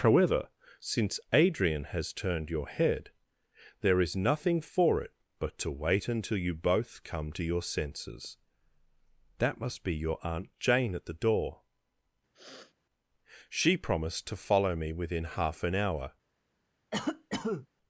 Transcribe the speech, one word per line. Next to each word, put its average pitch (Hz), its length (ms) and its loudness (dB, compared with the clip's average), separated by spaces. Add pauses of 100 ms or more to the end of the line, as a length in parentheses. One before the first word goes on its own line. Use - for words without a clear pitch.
However, 117 480 6 (300)
since - 400 0 (120)
Adrian 101 520 4 (120)
has 82 160 -2
turned 82 380 -2
your 76 180 -2
head, - 440 0 (720)
there 92 200 4
is 92 260 0
nothing 165 320 2
for 156 400 2
it - 120 -8 (260)
but - 220 -4
to - 100 -4
wait 78 380 0
until 113 300 -2
you 87 180 -2
both 90 480 0
come 78 300 -6
to - 100 -4
your 85 180 0
senses. - 760 -6 (1000)
That 131 220 0
must - 260 -8
be 90 100 0
your 78 320 -2
Aunt 85 220 -4 (100)
Jane 123 380 2
at - 80 -6
the - 160 -10
door.' 92 440 0 (1800)
She 180 280 2
promised 80 520 -2
to 101 80 -6
follow 98 400 2
me 80 160 -2
within 82 320 -4
half 82 400 -2
an 90 100 0
hour." 85 380 -2 (1800)